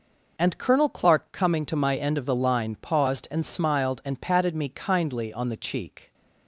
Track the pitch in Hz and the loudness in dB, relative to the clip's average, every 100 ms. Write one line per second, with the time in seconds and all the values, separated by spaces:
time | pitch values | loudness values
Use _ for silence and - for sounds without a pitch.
0 | _ _ _ - 180 - - 262 294 - | _ _ _ 0 0 0 2 4 2 2
1 | 185 156 _ - 180 160 147 151 139 135 | 4 4 _ -2 0 0 0 0 0 0
2 | 143 151 127 127 127 123 110 107 - 156 | 0 -2 0 0 2 0 -2 -6 -2 0
3 | 139 135 - 160 156 - 160 143 131 131 | 2 -2 -4 -6 -4 -2 0 2 0 -2
4 | 139 135 - 180 180 156 143 - - 180 | -6 -8 0 2 2 -2 -6 -6 -2 0
5 | 160 123 113 95 123 117 - 127 85 - | 0 -2 -6 -4 -4 -4 -6 -6 -6 -14
6 | - _ _ _ | -20 _ _ _